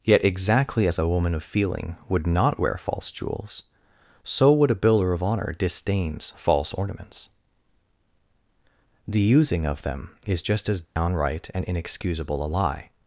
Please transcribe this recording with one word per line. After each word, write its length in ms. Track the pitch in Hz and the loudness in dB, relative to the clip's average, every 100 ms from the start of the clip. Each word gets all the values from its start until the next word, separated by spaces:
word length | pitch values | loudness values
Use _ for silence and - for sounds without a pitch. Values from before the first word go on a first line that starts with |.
Yet 220 | - 104 | 4 4
exactly 600 | 101 92 95 117 135 - | 4 0 2 2 2 0
as 120 | 95 82 | 2 2
a 100 | 82 | 0
woman 280 | 87 87 | 2 0
of 80 | 80 | -2
feeling 520 | - 104 98 - 82 82 - | -2 -2 0 -2 -6 -10 -2
would 180 | 92 | -2
not 340 | 80 87 127 - | 2 2 2 2
wear 180 | 65 - | -2 -2
false 340 | - - - | -6 -6 -10
jewels, 520 | - - - 107 - - _ _ _ _ _ | -8 -6 -6 -8 -14 -14 _ _ _ _ _
so 300 | - - 135 | -6 4 4
would 180 | 151 143 | 6 4
a 40 | |
builder 380 | 104 110 110 92 | 4 4 4 2
of 100 | 87 | 0
honor 320 | 92 110 - 80 | 0 -2 -4 -2
disdains 760 | 90 - - 98 85 76 - - | -2 -2 -2 -2 -2 -4 -10 -4
false 360 | - 73 78 | 2 2 0
ornaments. 560 | 92 98 - - - - _ _ _ _ _ _ _ _ _ _ _ _ _ _ _ _ _ - | -4 -6 -8 -10 -10 -10 _ _ _ _ _ _ _ _ _ _ _ _ _ _ _ _ _ -2
The 120 | 107 | 2
using 460 | 101 135 156 87 | 4 4 4 0
of 160 | 76 71 | -2 -4
them 300 | - 67 - _ | -6 -8 -12 _
is 180 | 104 92 | -4 -2
just 260 | - 107 - | 0 -2 0
as 140 | 95 | -4
downright 680 | - 82 87 90 71 78 - | -4 -4 -2 0 -2 -4 -6
and 100 | 92 | -8
inexcusable 800 | 92 87 - - 92 80 76 73 | -4 -6 -4 -4 -4 -4 -4 -4
a 20 | 76 | -2
lie. 440 | 87 87 55 - _ | -2 -2 -6 -14 _